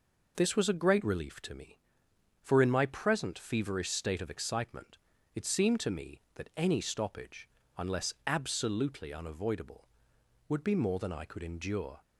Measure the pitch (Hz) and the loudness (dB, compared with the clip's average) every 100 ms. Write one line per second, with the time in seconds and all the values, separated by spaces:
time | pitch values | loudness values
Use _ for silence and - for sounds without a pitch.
0 | _ _ _ - 175 - 196 175 175 202 | _ _ _ 0 2 4 2 2 4 4
1 | 110 90 73 - - 67 71 - _ _ | 2 0 -4 -10 -14 -14 -14 -20 _ _
2 | _ _ _ _ - 135 127 123 135 - | _ _ _ _ 6 8 8 6 2 0
3 | 208 220 101 82 - 117 104 95 90 - | 0 2 0 -6 -2 -2 0 -2 -2 -2
4 | 107 90 92 - - 117 117 65 - - | -2 -2 -4 -6 -4 -4 -4 -10 -16 -20
5 | _ _ _ - - - 208 233 - 85 | _ _ _ -8 -2 2 4 4 0 -4
6 | 69 - _ - - - 180 135 - - | -8 -16 _ -16 -12 -2 2 2 0 -4
7 | 104 - 62 - - _ _ - 90 92 | -4 -6 -14 -16 -20 _ _ -6 -2 -2
8 | - - - 151 131 - 117 104 139 135 | -4 -4 -2 -2 -2 -2 0 0 -2 -4
9 | 76 76 82 78 107 104 67 - _ _ | -10 -8 -8 -4 -2 -2 -6 -16 _ _
10 | _ _ _ _ _ 151 208 196 107 92 | _ _ _ _ _ -2 2 2 2 0
11 | 101 78 78 - 85 85 87 104 71 69 | -2 -6 -8 -8 -8 -6 -4 -4 -4 -12
12 | _ | _